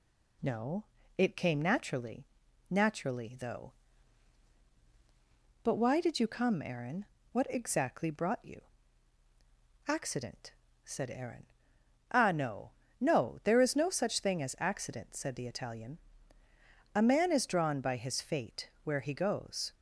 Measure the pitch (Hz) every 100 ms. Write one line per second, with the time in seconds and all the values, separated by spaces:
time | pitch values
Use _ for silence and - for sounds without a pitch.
0 | _ _ _ _ 151 113 120 190 - _
1 | - - 185 - 180 147 165 254 - 135
2 | 117 107 - _ _ _ _ 185 214 -
3 | 139 123 113 127 123 104 131 _ _ _
4 | _ _ _ _ _ _ _ _ _ _
5 | _ _ _ _ _ _ 233 208 240 302
6 | 339 - 226 - 247 180 - 123 120 170
7 | 208 _ _ - - 254 - 170 127 -
8 | 165 151 170 240 - - - _ _ _
9 | _ _ _ _ _ _ _ _ - 320
10 | - 143 123 - - _ _ _ - -
11 | 131 - 123 - - _ _ _ _ _
12 | _ 247 220 156 131 98 117 _ _ _
13 | 269 277 120 71 - 240 254 277 339 -
14 | 226 - 202 180 131 - 170 202 - 120
15 | - - 143 127 123 - 123 113 113 160
16 | - - - - _ _ - - _ 208
17 | 226 285 359 294 - 180 156 143 131 123
18 | 131 - - 156 110 - - _ - 143
19 | 147 135 190 170 - - - -